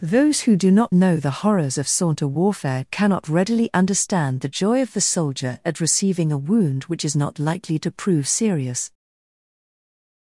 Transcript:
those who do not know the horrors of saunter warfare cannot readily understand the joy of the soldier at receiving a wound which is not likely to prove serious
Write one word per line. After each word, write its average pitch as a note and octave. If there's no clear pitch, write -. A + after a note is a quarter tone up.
those C4
who A3
do F#3
not G#3+
know F3+
the C#3
horrors F#3
of C#3+
saunter D#3
warfare D3
cannot G3+
readily G#3+
understand F#3
the C#3
joy A#3+
of A#3+
the G3+
soldier C3
at D#3+
receiving E3+
a D3
wound C#3+
which E3
is D3+
not C#3+
likely D#3
to F3
prove D#3
serious C#3+